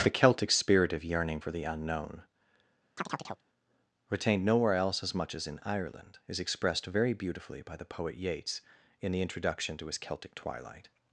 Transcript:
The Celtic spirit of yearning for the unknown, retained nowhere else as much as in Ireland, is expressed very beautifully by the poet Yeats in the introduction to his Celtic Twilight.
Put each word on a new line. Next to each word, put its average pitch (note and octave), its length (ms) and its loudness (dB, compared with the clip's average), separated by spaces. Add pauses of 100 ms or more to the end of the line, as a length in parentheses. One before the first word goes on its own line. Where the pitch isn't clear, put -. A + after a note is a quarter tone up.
The - 60 6
Celtic A#2+ 400 6
spirit F#2 440 6
of D#2 100 -4
yearning E2 380 -2
for D#2 120 -6
the E2 120 -4
unknown, D#2 600 -4 (1900)
retained G2+ 340 4
nowhere A2 300 6
else F#2+ 280 0
as F#2+ 120 -6
much E2+ 200 -2
as D#2+ 120 -8
in D2 160 -8
Ireland, G2+ 560 -6 (100)
is F2 100 -6
expressed - 460 -2
very A2 300 0
beautifully F2 480 -6
by E2 120 -12
the E2 120 -12
poet - 300 -6
Yeats F2 440 -4 (400)
in G2+ 100 -2
the F#2 120 0
introduction E2+ 560 -4
to D#2 80 -10
his D2+ 100 -6
Celtic - 380 -10
Twilight. - 560 -12 (220)